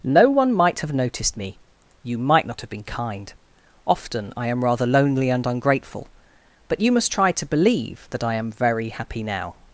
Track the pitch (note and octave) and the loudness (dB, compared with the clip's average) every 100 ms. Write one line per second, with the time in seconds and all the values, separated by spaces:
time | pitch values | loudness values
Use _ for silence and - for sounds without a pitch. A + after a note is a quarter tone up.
0 | B2 D3+ B3 C#4 C4 G#3 D#3+ - D3+ C#3 | 6 6 6 6 2 4 2 2 -4 0
1 | B2 - - - F#2+ - _ _ _ _ | -2 -2 -6 -4 -10 -10 _ _ _ _
2 | B2 A#2 C3 D#3 - A2+ A2 G#2 G2+ - | -8 -4 2 2 2 -10 -10 -12 -10 -6
3 | A#2+ G2 G2 - _ _ _ _ - F#3 | -6 -8 -12 -20 _ _ _ _ -2 -2
4 | - A2+ G2+ - A#2+ B2 B2 A#2+ B2 C3+ | 0 -8 -6 -6 -2 0 0 2 4 4
5 | C#3+ C3+ C3 B2+ B2 B2 C#3 C3+ - G2+ | 4 2 2 0 0 0 0 0 -2 -14
6 | - - _ _ _ _ _ - A3+ A#3+ | -14 -20 _ _ _ _ _ 0 2 2
7 | - - F#3+ - D3 D3+ G3 A3 - - | 0 0 0 0 -2 0 2 0 -6 -12
8 | - C3+ A#2 A2+ A2+ G#2+ A#2+ A2+ A2+ - | -10 -4 -2 -2 -6 -2 0 0 -4 -8
9 | A2+ A2+ G#2+ G2 F2 - - | -10 -8 -6 -6 -8 -12 -20